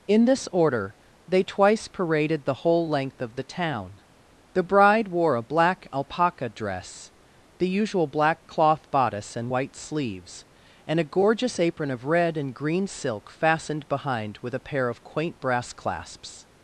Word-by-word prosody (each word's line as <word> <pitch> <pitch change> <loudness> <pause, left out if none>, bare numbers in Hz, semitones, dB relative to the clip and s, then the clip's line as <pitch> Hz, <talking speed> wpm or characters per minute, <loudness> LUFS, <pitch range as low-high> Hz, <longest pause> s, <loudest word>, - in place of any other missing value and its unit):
In 215 +3 +6
this 265 +1 +2
order, 120 - +1 0.3
they 185 +2 +4
twice 205 +2 +3
paraded 160 -5 0
the 140 +4 -3
whole 170 -1 +3
length 135 -3 -3
of 125 -3 -8
the 135 - -6
town. 130 - -6 0.5
The 185 - +2
bride 200 +4 +7
wore 175 -5 +2
a 115 - -3
black 165 +8 +2
alpaca 140 +1 -1
dress; 100 -4 -9 0.5
the 180 - 0
usual 195 -4 +1
black 155 +3 +1
cloth 155 -3 +2
bodice 105 -1 0
and 120 +1 -6
white 130 +2 -3
sleeves; 115 - -7 0.4
and 155 +3 -1
a 165 -4 -1
gorgeous 215 +2 +2
apron 165 -4 0
of 130 +1 -7
red 170 0 +2
and 135 -5 -5
green 165 - -1
silk 105 - -6
fastened 155 -2 0
behind 125 -7 -4
with 125 +1 -8
a 130 - -7
pair 130 -3 -1
of 120 - -8
quaint 160 +2 -5
brass 125 -4 -2
clasps. - - -9
155 Hz, 160 wpm, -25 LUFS, 130-175 Hz, 0.5 s, bride